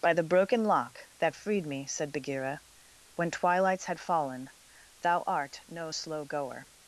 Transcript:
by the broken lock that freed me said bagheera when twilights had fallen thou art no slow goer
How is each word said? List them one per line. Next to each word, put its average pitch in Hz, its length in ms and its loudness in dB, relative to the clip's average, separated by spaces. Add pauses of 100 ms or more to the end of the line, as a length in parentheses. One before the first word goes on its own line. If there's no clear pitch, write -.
by 170 120 6
the 170 100 4
broken 196 400 4
lock 147 460 0 (100)
that 165 160 2
freed 196 320 -2
me 139 180 -6
said 147 260 -4
bagheera 135 500 -4 (540)
when 170 140 0
twilights 185 560 2
had 180 140 -4
fallen 135 500 -2 (520)
thou 175 260 2
art 147 420 -2
no 165 220 -8
slow 156 340 -6
goer 131 440 -6 (200)